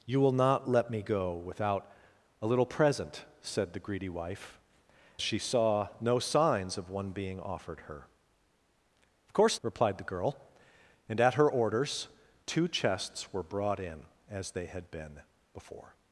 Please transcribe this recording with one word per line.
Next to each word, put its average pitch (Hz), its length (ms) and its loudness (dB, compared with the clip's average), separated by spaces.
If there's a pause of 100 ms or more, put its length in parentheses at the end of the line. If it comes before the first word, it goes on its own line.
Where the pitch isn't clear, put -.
'You 131 140 0
will 135 120 6
not 131 380 4
let 120 200 4
me 113 120 -2
go 95 340 0
without 95 560 -4 (500)
a 110 60 -2
little 123 180 6
present?' 135 600 2 (160)
said 92 320 -2
the 98 60 -8
greedy 95 300 -6
wife, 85 500 -8 (640)
she - 160 -2
saw 107 500 2 (120)
no 120 200 2
signs 120 580 0
of 90 120 -10
one 98 220 -6
being 95 280 -8
offered 85 420 -8
her. 71 260 -16 (1200)
'Of - 60 -20
course,' 214 280 4
replied 104 360 0
the 95 60 -14
girl, 98 340 -4 (720)
and 110 100 -2
at 120 160 4
her 147 140 6
orders 117 580 0 (380)
two 165 220 0
chests - 680 -4
were 92 100 -4
brought 101 360 -2
in, 80 260 -10 (240)
as 98 220 -8
they 90 140 -6
had 90 240 -12
been 76 320 -14 (320)
before. - 420 -18 (160)